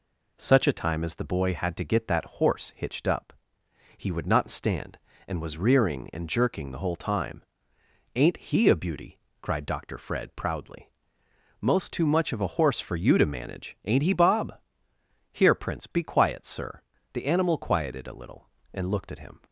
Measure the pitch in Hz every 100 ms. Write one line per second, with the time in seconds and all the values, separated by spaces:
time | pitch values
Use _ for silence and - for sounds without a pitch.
0 | _ _ _ _ - 135 - - 82 80
1 | 82 - 82 92 92 87 90 87 82 110
2 | - 85 - - 156 - - - - -
3 | 95 85 _ - _ _ _ _ _ _
4 | 101 82 82 113 - - 113 90 - -
5 | _ _ - 87 80 76 104 135 98 67
6 | 52 82 82 117 123 - 69 65 90 85
7 | - 101 62 - _ _ _ _ _ _
8 | _ 123 156 - - 180 226 90 87 73
9 | 58 - _ _ - 76 71 73 - 67
10 | - 69 57 - 87 78 - - - _
11 | _ _ _ _ _ _ 110 180 - -
12 | 156 156 160 104 95 - 156 - - 87
13 | 101 190 80 67 57 - - - - 127
14 | 156 175 175 220 131 - _ _ _ _
15 | _ _ _ - 185 120 - 76 - 170
16 | 160 - 95 62 - - 62 - _ _
17 | _ 123 135 175 180 165 - 87 71 65
18 | 64 57 60 - _ _ _ - 90 101
19 | - - - - _